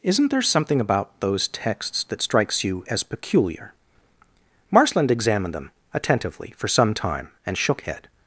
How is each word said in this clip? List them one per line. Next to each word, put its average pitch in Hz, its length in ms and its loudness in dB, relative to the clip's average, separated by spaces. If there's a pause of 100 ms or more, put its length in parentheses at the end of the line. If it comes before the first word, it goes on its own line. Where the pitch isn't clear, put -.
Isn't 247 280 2
there 269 100 2
something 151 400 2
about 101 380 0
those 98 280 0
texts - 580 -6
that - 160 -8
strikes - 420 2
you 92 260 -4
as 113 140 -2
peculiar?" - 720 0 (960)
Marsland 196 400 4
examined 104 420 0
them 71 200 -10 (200)
attentively - 640 -4
for 107 120 -6
some 110 260 2
time, 73 360 -6 (160)
and 95 120 -4
shook - 240 -2
head. - 280 -10 (180)